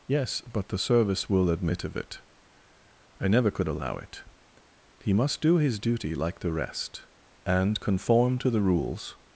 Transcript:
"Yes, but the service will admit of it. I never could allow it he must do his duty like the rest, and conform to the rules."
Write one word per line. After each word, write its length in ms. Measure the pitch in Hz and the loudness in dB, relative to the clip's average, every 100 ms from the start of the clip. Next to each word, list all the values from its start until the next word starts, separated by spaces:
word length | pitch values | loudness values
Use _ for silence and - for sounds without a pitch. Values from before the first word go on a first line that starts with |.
| - | 0
"Yes, 340 | 143 123 - | -2 -2 -6
but 280 | - 110 - | -6 -6 -4
the 80 | 98 | -6
service 520 | - 120 104 92 - | 2 2 4 -2 2
will 200 | 95 90 | 2 4
admit 340 | 85 87 87 | 2 0 -2
of 120 | 85 | -4
it. 260 | - - - - _ _ _ _ _ _ _ _ - | -8 -10 -14 -20 _ _ _ _ _ _ _ _ -4
I 80 | 95 | 2
never 240 | 113 113 | 2 2
could 160 | - 82 | 0 -2
allow 300 | 76 67 50 | -2 -6 -8
it 260 | - - - - _ - _ _ _ _ | -10 -18 -20 -20 _ -20 _ _ _ _
he 100 | 110 | 0
must 280 | 101 139 - | 2 2 2
do 160 | 156 170 | 4 4
his 220 | 147 107 | 2 0
duty 340 | 117 117 80 | -2 -2 -2
like 260 | 78 82 - | -2 -2 -2
the 140 | 87 | -2
rest, 540 | 80 65 - - - - _ _ _ | -2 -4 -6 -10 -12 -20 _ _ _
and 340 | - 92 95 107 | 0 2 2 0
conform 580 | - 95 - 117 123 127 | -2 -2 2 2 4 0
to 100 | 131 | 0
the 120 | 113 | 2
rules." 560 | 98 87 62 95 - - _ | 2 2 0 -6 -10 -16 _